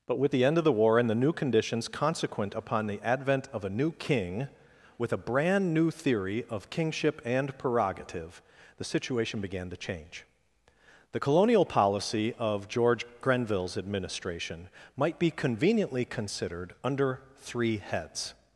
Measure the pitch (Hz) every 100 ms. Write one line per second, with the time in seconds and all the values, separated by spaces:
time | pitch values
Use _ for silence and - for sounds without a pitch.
0 | - 123 139 127 127 165 160 107 110 113
1 | 120 110 139 165 - 110 - 117 - -
2 | 147 165 - - 101 113 - 113 107 104
3 | 110 135 135 135 131 110 95 101 156 -
4 | - 131 90 95 139 - - - - -
5 | 117 104 87 127 165 196 185 156 165 -
6 | 147 110 95 107 - 107 - - 160 -
7 | 151 - 120 127 139 - 135 117 98 80
8 | - 90 82 - _ - - _ - 160
9 | - 123 113 113 95 92 90 90 - 87
10 | 78 - - _ _ _ _ _ - -
11 | _ 117 139 156 220 226 165 123 101 101
12 | - 110 110 - 113 104 98 123 120 113
13 | - - 135 127 113 101 90 107 92 101
14 | 90 - 98 85 - 85 90 - - -
15 | 151 160 170 - 143 110 165 226 170 123
16 | 120 - 101 - 92 85 90 - 123 135
17 | 139 127 - - - 120 113 107 - 98
18 | 78 - - - _